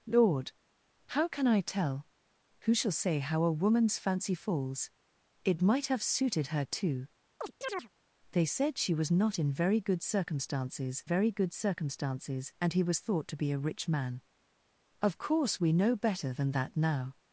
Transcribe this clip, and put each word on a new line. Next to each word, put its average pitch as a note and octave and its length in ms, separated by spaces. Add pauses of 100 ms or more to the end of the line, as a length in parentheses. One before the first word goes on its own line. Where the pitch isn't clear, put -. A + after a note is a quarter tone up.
"Lord! G#3+ 440 (580)
how D#4 180
can C#4+ 180
I A3 160
tell? D3 460 (540)
Who A3+ 120
shall A3+ 200
say D#3+ 260
how D#3 240
a E3+ 80
woman's G#3+ 480
fancy F#3 360
falls? C3+ 540 (560)
It F3 160
might A#3+ 260
have C4 160
suited E3 440
her D3 180
too. C3+ 420 (1300)
They E3+ 120
said C#4 340
she F3 160
was D3+ 160
not G3+ 280
in C#3+ 140
very F#3 280
good F#3 220
circumstances C3+ 1000
very G3 280
good F#3+ 220
circumstances, C#3 1080
and F3 120
he F3+ 100
was E3+ 180
thought E3+ 280
to D3+ 80
be C#3+ 160
a C#3 60
rich D3 300
man. B2+ 340 (760)
Of G#3 180
course D#4 420
we D#3+ 120
know G3+ 220
better F#3 380
than C#3 200
that C3 240
now." C#3+ 380 (180)